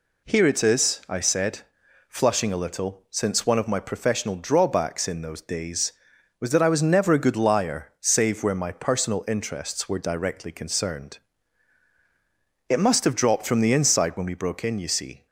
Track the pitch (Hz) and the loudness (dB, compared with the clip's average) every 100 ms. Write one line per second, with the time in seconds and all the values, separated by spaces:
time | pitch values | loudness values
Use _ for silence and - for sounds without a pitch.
0 | _ _ - 226 170 - 110 117 - - | _ _ 0 4 4 4 4 4 2 -2
1 | - 90 - 92 98 - _ _ _ _ | -6 -2 0 0 -2 -4 _ _ _ _
2 | _ - 123 - 110 90 87 - 95 98 | _ 2 2 2 -2 -2 -4 -4 -6 -6
3 | _ - 107 - - 113 110 98 - 104 | _ -4 -2 0 2 2 0 -4 -4 -2
4 | 123 113 107 92 90 156 185 95 78 - | 0 0 -4 -8 0 2 4 2 -2 -4
5 | - 85 80 80 - 85 82 82 - _ | -6 -6 -8 -12 -8 -8 -6 -4 -6 _
6 | _ _ _ _ 123 156 165 160 156 180 | _ _ _ _ 0 2 4 2 2 2
7 | 190 151 131 113 110 107 87 73 - _ | 4 4 2 2 2 2 0 -6 -12 _
8 | - - 110 104 104 95 87 - - 127 | 0 2 2 2 0 0 -4 -4 -2 0
9 | - 101 - 107 - 71 - - - 95 | 0 -2 -2 -4 -4 -10 -8 -8 -4 -4
10 | 87 85 90 - 87 - 82 - 98 76 | -4 -2 -4 -6 -14 -12 -6 -4 -4 -6
11 | 71 - _ _ _ _ _ _ _ _ | -12 -20 _ _ _ _ _ _ _ _
12 | _ _ _ _ _ _ _ 127 220 240 | _ _ _ _ _ _ _ 2 2 2
13 | 156 120 120 107 - 117 113 135 143 - | 0 2 2 2 2 2 4 4 2 2
14 | 85 87 90 90 92 87 113 107 82 - | 0 -2 -6 -4 -4 -4 -4 -4 -4 -6
15 | 65 62 _ | -6 -18 _